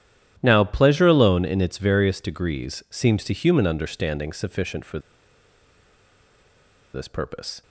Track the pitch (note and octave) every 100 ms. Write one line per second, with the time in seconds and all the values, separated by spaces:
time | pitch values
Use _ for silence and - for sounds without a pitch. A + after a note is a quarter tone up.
0 | _ _ _ _ C3 G#2+ G2+ - C#3 D3
1 | F3+ D#3 G#2+ F2+ F2+ F#2+ F2+ - G2+ G2
2 | G2 F2+ - D#2+ F2 C#2 B1+ - _ -
3 | B2 G#2+ - G2+ E3 F3 F#2 D#2+ D#2 -
4 | E2 D2 D2 - G2 - F#2 D2+ - D#2
5 | - _ _ _ _ _ _ _ _ _
6 | _ _ _ _ _ _ _ _ _ C2
7 | - - D2 - - - _